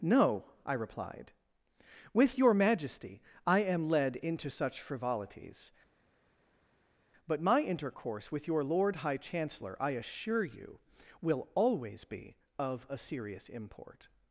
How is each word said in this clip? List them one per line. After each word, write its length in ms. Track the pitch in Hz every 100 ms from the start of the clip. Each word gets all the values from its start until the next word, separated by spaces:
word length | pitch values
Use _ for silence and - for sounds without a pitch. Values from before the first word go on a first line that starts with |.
"No," 420 | 165 254 165 104 - _
I 100 | -
replied; 580 | 131 113 - 90 - - _ _ _ _ _ - - -
"with 240 | 220 269 -
Your 160 | 262
Majesty 680 | 202 196 214 143 - 101 98 - -
I 140 | - 190
am 260 | 196 175 156
led 260 | 156 135
into 340 | 127 160 165 143
such 320 | - 135 -
frivolities, 920 | - 131 123 117 98 - - - - _ _ _ _ _ _ _ _ _ _ _ _ _ _ _ -
but 140 | 151
my 180 | 175 269
intercourse 720 | 302 180 143 - 123 107 -
with 160 | 147 151
your 160 | 160
Lord 400 | 139 170 202 185
High 140 | 151 139
Chancellor, 580 | - 175 156 - 98 95
I 120 | 143
assure 560 | 127 - - 220 226
you, 340 | 185 - - - _ _ - -
will 280 | 165 135 -
always 520 | - 254 196 113 107
be 320 | - 98 - - _ -
of 300 | 135 127 -
a 80 | 139
serious 520 | - 139 104 92 -
import." 580 | 113 107 - - - - _ _